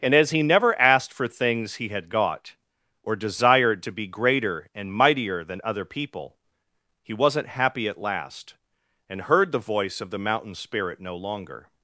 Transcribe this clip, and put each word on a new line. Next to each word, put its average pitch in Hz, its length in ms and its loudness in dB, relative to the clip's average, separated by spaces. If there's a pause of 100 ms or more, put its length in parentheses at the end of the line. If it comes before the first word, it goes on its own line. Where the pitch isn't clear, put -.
And 131 140 2
as 151 160 6
he 160 120 2
never 202 360 4
asked 131 340 4
for 123 140 -2
things 117 480 -2
he 113 140 -8
had 98 200 -6
got, 98 460 -2 (480)
or 110 120 -2
desired 110 680 4
to 110 100 -10
be 101 140 -8
greater 104 680 -2
and 101 180 -10
mightier 110 520 2
than 92 200 -10
other 104 200 -4
people, 90 520 -10 (680)
he 113 120 -12
wasn't 143 340 2
happy 127 400 -2
at 98 120 -8
last, 95 540 -8 (540)
and 95 140 -10
heard 170 300 2
the 139 60 -2
voice 104 420 -4
of 95 100 -10
the 101 80 -6
mountain 104 360 -4
spirit 95 460 -6
no 90 160 -10
longer. 90 540 -12 (140)